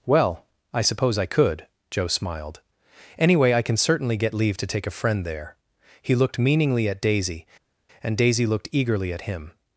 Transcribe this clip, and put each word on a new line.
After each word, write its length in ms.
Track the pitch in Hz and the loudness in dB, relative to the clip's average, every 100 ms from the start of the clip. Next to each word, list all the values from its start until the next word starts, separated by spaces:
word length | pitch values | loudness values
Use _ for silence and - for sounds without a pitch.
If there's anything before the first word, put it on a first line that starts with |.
| - | 4
"Well, 400 | 151 107 85 _ _ _ | 2 2 -2 _ _ _
I 80 | 120 | -2
suppose 380 | 107 110 127 104 | -2 0 0 0
I 80 | 92 | 0
could," 400 | - 120 78 - _ _ | 2 2 0 -10 _ _
Joe 160 | - 87 | -6 -4
smiled. 540 | - 92 80 76 - _ _ _ - - - | -4 -6 -8 -10 -14 _ _ _ -20 -20 0
"Anyway 340 | 170 175 127 | 2 4 4
I 80 | 120 | 2
can 160 | 113 113 | 0 0
certainly 400 | - 160 131 110 | 2 0 0 -2
get 160 | 110 | -2
leave 240 | 107 110 98 | 0 -2 -2
to 100 | 98 | -4
take 200 | 107 98 | -6 -6
a 100 | - | -4
friend 300 | 117 107 85 | -2 -2 -4
there." 300 | 78 78 _ _ _ _ _ | -8 -10 _ _ _ _ _
He 140 | - | -2
looked 240 | 123 131 - | 2 2 2
meaningly 500 | 127 156 147 123 107 | 2 2 2 2 0
at 120 | 98 | 0
Daisy, 440 | 110 104 92 85 _ _ _ _ _ _ | 0 0 -2 -8 _ _ _ _ _ _
and 140 | 117 110 | -4 2
Daisy 300 | 120 117 113 | 2 2 0
looked 240 | 107 - | -2 -2
eagerly 400 | 143 120 107 92 | -2 0 0 -2
at 160 | 85 - | -6 -6
him. 240 | 87 78 _ _ | -8 -10 _ _